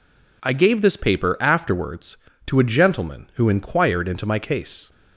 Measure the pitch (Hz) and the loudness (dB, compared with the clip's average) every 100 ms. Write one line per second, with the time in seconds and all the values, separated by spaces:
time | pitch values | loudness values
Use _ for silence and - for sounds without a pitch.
0 | _ _ _ _ 131 135 190 226 202 - | _ _ _ _ -6 2 4 4 2 2
1 | 117 92 90 - 135 165 - 90 73 82 | 0 0 0 0 0 0 0 -4 -4 -10
2 | - - _ _ - 131 127 117 190 170 | -14 -16 _ _ 0 2 2 4 2 2
3 | 87 58 - - 113 101 - 175 165 87 | -6 -8 -14 0 2 2 -2 0 0 0
4 | 87 90 101 107 - 135 - - - _ | -2 -4 -4 -4 -4 -6 -6 -10 -12 _
5 | _ | _